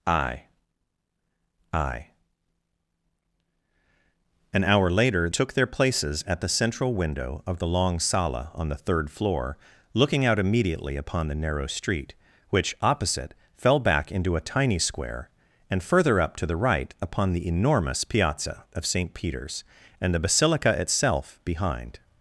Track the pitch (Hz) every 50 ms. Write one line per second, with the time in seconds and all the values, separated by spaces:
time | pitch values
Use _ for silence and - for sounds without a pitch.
0 | _ 85 85 78 67 62 60 - - _ _ _ _ _ _ _ _ _ _ _
1 | _ _ _ _ _ _ _ _ _ _ _ _ _ _ - 80 73 67 60 62
2 | - _ _ _ _ _ _ _ _ _ _ _ _ _ _ _ _ _ _ _
3 | _ _ _ _ _ _ _ _ _ _ _ _ _ _ _ _ _ _ _ _
4 | _ _ _ _ _ _ _ _ _ _ - 98 92 90 101 101 95 87 87 104
5 | 120 131 101 87 85 85 85 - 135 - - 139 127 - - - 139 131 123 -
6 | - 73 76 76 - - 90 - - 92 - - - - - - 135 127 120 92
7 | 87 78 71 65 64 64 67 - _ - 90 85 90 85 87 90 92 92 87 82
8 | - - - 98 87 78 64 60 62 - - - 82 76 71 - _ - 90 80
9 | 76 73 - - 104 101 87 69 62 67 71 - - - - _ _ _ - 110
10 | 135 143 160 139 135 123 110 101 95 95 107 123 107 90 80 - 76 71 69 71
11 | 71 - - 87 80 76 73 76 78 78 73 71 69 - - - - - 95 76
12 | 67 - - _ _ _ _ _ _ _ - 95 85 - - _ - 117 147 -
13 | - - - - 65 - - _ _ _ _ - - 123 139 151 117 110 80 71
14 | 71 - 92 95 87 92 85 80 - - - 135 139 127 101 82 - - - -
15 | 67 58 57 60 - _ _ _ _ _ _ _ _ _ 101 92 - - 175 185
16 | 175 147 110 92 82 - - - 92 80 85 82 113 131 101 69 65 - - _
17 | 98 90 - - 98 92 90 87 82 90 82 85 104 143 156 113 80 67 64 -
18 | - _ - 110 95 78 73 - - 76 - - - _ - - - - - 90
19 | 90 82 _ - - 85 69 62 64 76 - - - _ - - - - _ _
20 | 92 90 87 - 85 - - - 156 160 165 143 - 120 104 - 87 - - -
21 | - 131 87 69 - - - _ _ - 85 78 98 87 67 60 60 58 - -
22 | _ _ _ _